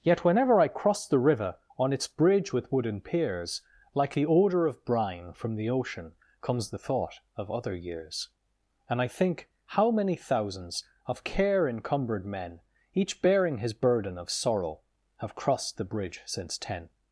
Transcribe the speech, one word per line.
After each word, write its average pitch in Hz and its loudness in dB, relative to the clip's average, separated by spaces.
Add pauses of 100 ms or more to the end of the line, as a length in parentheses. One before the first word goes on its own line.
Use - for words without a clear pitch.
Yet 170 2
whenever 226 6
I 156 8
cross - 0
the 139 4
river 117 2 (200)
On 131 2
its 135 -2
bridge 190 2
with 123 -2
wooden 113 0
piers, 98 -4 (300)
Like 139 0
the 143 2
odor 175 6
of - -2
brine 92 -2
from 110 -6
the 107 -2
ocean 123 -4 (280)
Comes 123 -2
the 110 -8
thought 117 -2 (200)
of 104 -8
other 113 -4
years. 85 -10 (580)
And 123 -2
I 127 -2
think - -2 (160)
how 220 2
many 98 0
thousands 95 -4 (240)
Of - -6
care 196 0
encumbered 113 -2
men, 90 -8 (340)
Each - 0
bearing 180 4
his 110 -2
burden 101 0
of 87 -10
sorrow, 92 -2 (360)
Have - -8
crossed - -4
the 107 -4
bridge 98 -6
since 85 -8
ten. 85 -8 (220)